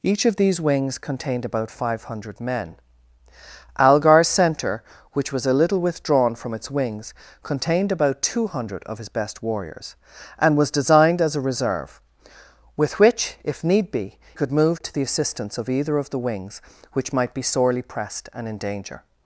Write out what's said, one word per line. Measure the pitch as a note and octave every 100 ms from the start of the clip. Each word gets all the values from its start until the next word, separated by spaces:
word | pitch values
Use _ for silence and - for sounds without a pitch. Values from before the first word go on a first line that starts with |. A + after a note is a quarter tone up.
Each | F#3 G#3
of | A#3+
these | G3+ G3 F3
wings | D#3 C#3 C3+ -
contained | - C3+ D3 B2
about | A2+ A2+ A2
five | - A#2+ A2+
hundred | - A2+ G#2+ G2
men. | A#2+ B2 E2+ - _ _ _ _ _ - - - - -
Algar's | C3 D3 D#3 D#3 E3+
centre, | - E3+ D#3 A2+ A2 _ - _
which | C#3+ C3+
was | C3+
a | B2+
little | C3+ E3+ F#3+
withdrawn | F3 - - C#3 A#2+
from | A#2 B2
its | A2+ -
wings, | C#3 B2 G#2+ G#2+ - - -
contained | - C#3+ - E3+ G3
about | F3 C#3+ C#3
two | - - A3
hundred | D3 A2 F#2+
of | - A2
his | G#2
best | A2+ G#2+ -
warriors, | A2+ G#2+ E2+ - - - _ - - -
and | D#3 D3
was | D3
designed | D3 C#3 D#3 D#3+ F3
as | D#3+
a | D3 C3+
reserve, | B2 A#2+ F2 C#2 - _ _ - - - _ _
with | - D3+ -
which, | G#3+ - - -
if | - C#3
need | D#3+ G3+ F#3+
be, | A#2 G2 _ - -
could | B2+
move | D3 D#3 E3+
to | -
the | D3+
assistance | C3 - - - G#2 -
of | A2+
either | C3 D3 D3
of | C#3
the | C3+
wings | B2 G#2 F#2+ - - _ -
which | C#3 -
might | C3 B2
be | -
sorely | - C3+ B2+ B2
pressed | - - G#2 - -
and | A2+ A2+
in | G#2+
danger. | G2+ G2+ F#2+ - _ _